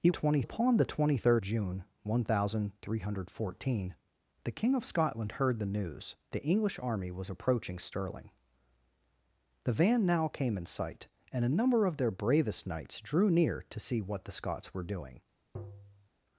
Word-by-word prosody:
It 175 0 +6
twenty 150 -4 +3
upon 235 - +2
the - - +6
twenty 150 -1 +2
third 120 -1 +5
June, 95 -2 -2 0.2
one 115 +3 +1
thousand 105 -1 +1
three 110 +1 -3
hundred 95 -2 -5
fourteen, 100 -1 -4 0.5
the - - -3
King 255 +5 +2
of 245 - -2
Scotland 115 -10 0
heard 130 -4 +1
the 105 - -2
news, 100 -5 -4 0.2
the - - -3
English 200 +6 +2
army 100 -7 -3
was 95 +2 -7
approaching 95 -2 -1
Stirling. 95 0 -6 1.3
The - - +1
van 210 - +4
now 170 -3 +3
came 125 -8 -2
in 85 - -6
sight, - - -3 0.2
and 125 -2 0
a 130 +5 +2
number 230 +1 +4
of 180 -4 +1
their 125 -6 +1
bravest 110 +3 +2
knights 80 +2 -6
drew 160 - +3
near 170 -1 +3
to 110 - -7
see 115 +1 +1
what 100 -1 -6
the - - -6
Scots - - -3
were 95 - -5
doing. 85 -9 -8
115 Hz, 170 wpm, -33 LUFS, 100-155 Hz, 1.3 s, It